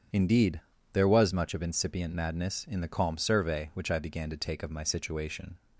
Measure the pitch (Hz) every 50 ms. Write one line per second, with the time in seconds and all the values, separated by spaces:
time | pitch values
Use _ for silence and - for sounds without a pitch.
0 | _ _ - 101 92 87 113 120 110 92 80 80 _ _ _ _ _ _ - 98
1 | 98 98 104 117 110 90 95 90 82 - - 82 85 85 82 - - 87 - 92
2 | 87 80 85 85 80 82 82 85 87 95 - - - 170 113 92 85 80 - -
3 | 92 82 80 78 - - 110 107 87 82 78 76 78 78 - 95 90 - 87 80
4 | 78 82 - 85 78 80 78 73 - - 78 - - 78 78 76 76 - - 85
5 | - - 80 78 78 78 - - - - 85 - _ _ _